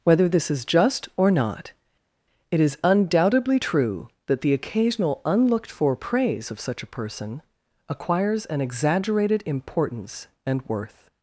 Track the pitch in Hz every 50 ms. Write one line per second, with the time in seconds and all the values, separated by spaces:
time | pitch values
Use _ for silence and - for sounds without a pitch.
0 | _ 170 165 160 185 175 170 170 - - 151 131 120 - - 165 185 - - -
1 | - - _ - 190 196 190 147 117 107 92 - - - - _ _ _ _ _
2 | _ _ _ _ _ _ _ _ _ _ - 160 156 147 143 - - 180 196 202
3 | 202 165 - 165 165 196 233 262 247 262 269 254 - - - 151 127 110 98 85
4 | 117 - _ _ _ - 139 127 - 147 139 135 - - - 220 226 233 226 -
5 | 190 151 - - _ 151 180 226 254 247 233 220 - - - - 156 139 127 -
6 | - - 233 254 262 214 123 101 107 - 113 - - - 120 - - _ - 123
7 | 110 107 - - 107 107 117 151 _ _ _ _ _ _ _ _ _ _ 131 _
8 | - - 170 180 196 208 220 220 214 - 156 143 135 123 123 120 151 147 165 196
9 | 190 220 214 214 208 202 214 208 - 165 143 131 - - - 170 151 - 123 113
10 | 95 117 - - - _ _ _ _ 131 135 135 - - 113 101 101 104 _ _
11 | _ _ _ _